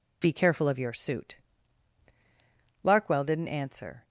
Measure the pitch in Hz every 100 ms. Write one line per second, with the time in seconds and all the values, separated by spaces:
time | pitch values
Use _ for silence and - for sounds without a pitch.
0 | _ _ 170 - 180 156 147 131 123 -
1 | - 123 - - _ _ _ _ _ _
2 | _ _ _ _ _ _ _ _ 180 208
3 | - 143 143 156 170 147 135 - 90 120
4 | _